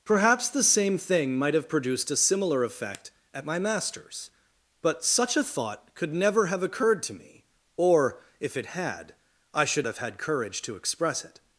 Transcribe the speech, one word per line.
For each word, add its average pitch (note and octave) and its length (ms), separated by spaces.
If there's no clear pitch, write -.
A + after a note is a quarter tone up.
Perhaps A3 460
the C#4 140
same G3 340
thing D3+ 400
might C#3 160
have D3+ 160
produced B2+ 420
a C#3+ 40
similar F3 480
effect G#2+ 480
at C#3 140
my D#3+ 140
master's, - 720
but D#3+ 220
such - 320
a D4+ 80
thought A2 500
could D#3 200
never G3 340
have F#3 160
occurred G3+ 400
to - 100
me, - 300
or, E3 460
if - 160
it A#2 120
had, G2+ 460
I D3+ 120
should C#3 220
have A2 140
had A2 180
courage A#2+ 460
to - 120
express - 480
it. - 160